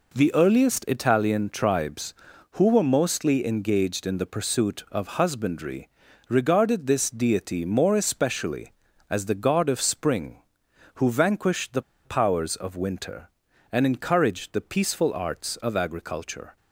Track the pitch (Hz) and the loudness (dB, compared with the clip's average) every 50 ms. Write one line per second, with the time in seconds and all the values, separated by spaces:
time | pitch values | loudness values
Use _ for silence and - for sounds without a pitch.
0 | _ _ - 120 143 156 - 147 170 196 220 247 269 254 - - - - 131 120 | _ _ 0 2 2 4 6 6 6 6 6 6 4 4 2 -2 -2 -4 -4 0
1 | - 131 113 107 107 107 107 107 104 101 - - 127 104 95 87 78 76 76 - | 2 2 4 4 4 2 0 0 -2 -4 -4 0 0 2 2 2 -2 -4 -6 -10
2 | - - - _ - - - - - _ - - 180 220 233 233 175 135 131 139 | -14 -14 -14 _ -20 -20 -20 -20 -20 _ 0 2 4 6 6 4 4 4 2 2
3 | 170 175 - - - 151 139 131 - 113 113 107 98 110 104 98 95 92 92 - | 2 0 -2 -2 0 0 0 2 0 -2 -2 -2 0 2 2 2 2 0 -2 -4
4 | - 95 95 90 92 - - 107 - - - - 110 101 - - - _ - 107 | -4 -4 -2 -2 -4 -4 -6 -6 -4 -2 0 0 0 0 -2 -6 -16 _ -6 -6
5 | 98 - - - 170 180 143 113 107 95 85 76 78 71 65 65 - _ _ _ | -6 -4 -2 0 0 0 0 -4 -4 -4 -4 -6 -8 -8 -10 -10 -12 _ _ _
6 | _ - - _ _ _ 117 131 123 156 170 196 226 214 240 196 143 127 139 135 | _ -20 -20 _ _ _ 0 2 4 4 4 4 4 2 0 -2 0 0 0 0
7 | - - - 110 123 120 110 92 - - 92 87 85 87 104 123 156 190 214 214 | 0 -6 -2 0 2 2 2 2 0 -4 -6 -4 -2 0 2 2 2 4 2 0
8 | - - - _ 147 123 - - - 87 71 60 55 - _ _ _ _ _ _ | 0 -2 -2 _ -2 -2 -2 -4 -4 -6 -6 -8 -10 -16 _ _ _ _ _ _
9 | _ _ 95 104 98 104 104 98 107 131 147 170 170 143 131 - - - - _ | _ _ -4 -4 -2 -4 -4 0 2 2 2 2 2 0 -2 -2 -2 -4 -4 _
10 | - 151 127 98 76 64 58 - _ _ _ _ _ _ _ _ - - _ - | 0 0 0 0 -4 -10 -14 -20 _ _ _ _ _ _ _ _ -20 -20 _ 0
11 | 131 127 117 131 160 190 208 - - 190 175 - - - - 131 - _ _ _ | 0 0 4 2 2 2 2 0 0 -2 -2 -2 -6 -6 -6 -6 -6 _ _ _
12 | _ _ - 131 117 101 92 82 80 80 - - - 92 92 90 92 98 95 90 | _ _ 0 0 2 2 2 0 -2 -4 -6 -8 -8 -10 -6 -4 -4 -4 -4 -6
13 | - - - 53 - _ _ _ _ _ _ _ _ _ - 120 135 135 127 - | -10 -12 -14 -14 -18 _ _ _ _ _ _ _ _ _ -2 0 2 0 0 -2
14 | - - 175 180 160 113 92 92 - - - 104 - _ - 196 98 - - - | 0 0 2 2 2 2 0 -4 -14 -6 -8 -8 -8 _ -4 -2 -2 -2 -2 0
15 | 170 143 - - 92 82 73 - - - - - - 117 104 95 90 82 80 85 | -2 0 0 -2 -4 -4 -4 -6 -8 -10 -10 -6 -6 -4 -2 -2 -2 -2 -6 -10
16 | _ - 87 80 85 - - - - - - _ _ _ | _ -8 -8 -8 -8 -10 -14 -14 -14 -18 -20 _ _ _